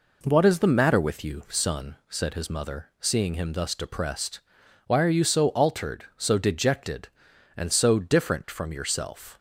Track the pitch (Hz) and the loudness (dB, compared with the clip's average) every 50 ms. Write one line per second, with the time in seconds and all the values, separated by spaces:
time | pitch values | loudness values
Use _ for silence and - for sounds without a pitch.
0 | _ _ _ _ - 139 143 156 170 202 180 165 - 196 131 110 127 151 - 98 | _ _ _ _ -2 4 4 6 6 6 4 6 4 4 4 4 4 4 4 4
1 | 78 73 73 - - 78 73 76 - - - - - 92 78 69 67 71 80 _ | 2 0 -4 -4 -8 -8 -8 -10 -12 -6 -4 -2 -2 -2 -2 -4 -8 -12 -14 _
2 | _ _ - - 87 78 - 85 80 - 80 76 73 73 71 73 - _ _ _ | _ _ -8 -6 -6 -4 -4 -6 -8 -6 -6 -8 -6 -8 -10 -12 -12 _ _ _
3 | - - - 117 101 90 85 87 90 82 80 90 85 - - - 82 - - - | -4 -2 0 0 0 -2 -2 -4 -4 -4 -4 -4 -4 -6 -6 -8 -8 -10 -6 -6
4 | 87 73 67 - - - - - _ _ _ _ _ _ _ _ _ - 120 135 | -6 -6 -4 -6 -8 -10 -10 -16 _ _ _ _ _ _ _ _ _ 0 2 2
5 | 165 170 165 165 160 - - 156 151 139 - - 143 160 - - - 76 57 - | 4 2 2 2 2 2 2 2 2 2 4 2 2 2 0 -4 -8 -8 -8 -10
6 | - - _ _ - - 110 101 95 107 85 76 - - - - - - 71 - | -14 -20 _ _ 0 0 0 2 2 0 0 2 0 0 0 0 -6 -10 -10 -10
7 | - - _ _ _ _ _ _ _ _ _ - 82 87 - - - 120 113 107 | -12 -18 _ _ _ _ _ _ _ _ _ -8 -4 -2 0 2 4 4 4 2
8 | 87 87 - 165 - - - - - - - - 87 80 76 69 - - - - | 2 2 2 2 2 0 -4 -6 -6 -12 -10 -8 -8 -8 -6 -8 -6 -4 -4 -4
9 | - - - - - - - _ | -6 -8 -10 -16 -20 -20 -20 _